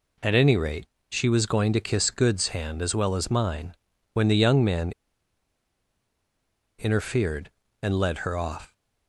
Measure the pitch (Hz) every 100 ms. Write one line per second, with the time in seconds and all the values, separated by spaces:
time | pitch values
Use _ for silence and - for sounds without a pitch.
0 | _ _ 110 110 139 107 78 73 - _
1 | _ - 123 117 110 110 107 110 - 104
2 | - - 123 98 - 90 80 80 87 110
3 | 101 95 - 117 107 78 85 - _ _
4 | _ 113 107 107 110 135 110 85 87 -
5 | _ _ _ _ _ _ _ _ _ _
6 | _ _ _ _ _ _ _ _ 110 107
7 | - 127 95 76 82 _ _ _ 107 95
8 | 95 80 90 87 82 - - _ _ _